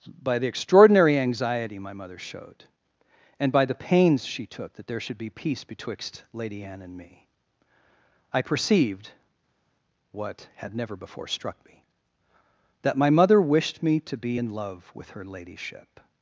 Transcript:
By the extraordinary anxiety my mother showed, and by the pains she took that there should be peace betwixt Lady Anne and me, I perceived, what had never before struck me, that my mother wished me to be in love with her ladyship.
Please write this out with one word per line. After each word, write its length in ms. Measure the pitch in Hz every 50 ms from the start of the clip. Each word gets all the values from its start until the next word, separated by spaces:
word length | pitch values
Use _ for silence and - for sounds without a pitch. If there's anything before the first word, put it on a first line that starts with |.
| _ - - -
By 180 | - 127 123 120
the 80 | 123
extraordinary 680 | 123 - - - - 180 196 214 214 208 196 170 156 147
anxiety 640 | 143 131 123 120 107 127 120 123 120 117 107 104 98
my 140 | 98 98 101
mother 240 | 98 95 90 90
showed, 480 | 90 - - - 95 85 82 - _ - _ _ _ _ _ _ _ _ _ _ _ _ _ _ _
and 120 | 139 135
by 140 | 123 139 135
the 100 | 127 127
pains 500 | _ - - 180 180 180 170 151 127 -
she 200 | - - - 110
took 300 | - - - 104 - _
that 120 | - 104
there 120 | - 120 113
should 180 | - - 120
be 120 | 104 113 110
peace 340 | _ - - 160 135 - -
betwixt 600 | - 113 - - 123 101 - - - - - _ _ -
Lady 300 | 113 113 110 104 101 101
Anne 180 | 98 95 95
and 160 | 95 90 90
me, 280 | 87 87 87 - _ _ _ _ _ _ _ _ _ _ _ _ _ _ _ _ _ _ _ _ _ _ _ -
I 80 | 131
perceived, 680 | 127 - 156 131 - - 208 190 139 107 95 95 - - - _ _ _ _ _ _ _ _ _ _ _ _ _ _ _ _ _ _ _
what 380 | - 101 104 101 92 - - - _
had 180 | - - 101 101
never 220 | 117 117 104 104
before 300 | 95 92 - - - -
struck 300 | - - - - 107 90 _ _
me, 180 | _ _ _ _ _ _ _ _ _ _ _ _ _ _ _ _ _ _ _ _ _ _ _
that 140 | - 135 -
my 140 | 135 143 147
mother 300 | 151 160 185 185 214 208
wished 420 | 180 143 147 156 151 - - -
me 180 | - 160 156 156
to 160 | _ - 143
be 220 | 120 120 120 120
in 160 | 117 120 113
love 380 | 104 107 104 98 95 90 87 - _
with 160 | - - -
her 140 | - 104 95
ladyship. 760 | 98 95 90 87 90 98 - - - - - - _ _ - _ _ _ _